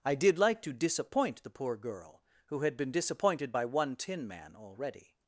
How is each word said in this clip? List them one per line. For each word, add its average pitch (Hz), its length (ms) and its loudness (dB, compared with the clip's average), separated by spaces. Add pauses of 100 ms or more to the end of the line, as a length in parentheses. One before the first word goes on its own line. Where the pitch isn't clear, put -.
I 143 120 2
did 170 240 4
like 220 240 4
to 147 100 -6
disappoint 160 680 0
the 120 60 -12
poor 123 280 -4
girl, 98 460 -10 (240)
who 147 140 -2
had 147 140 2
been 131 160 -2
disappointed 156 600 0
by 120 140 2
one 135 320 0
tin 175 300 -6
man 87 280 -12
already." 110 600 -10 (140)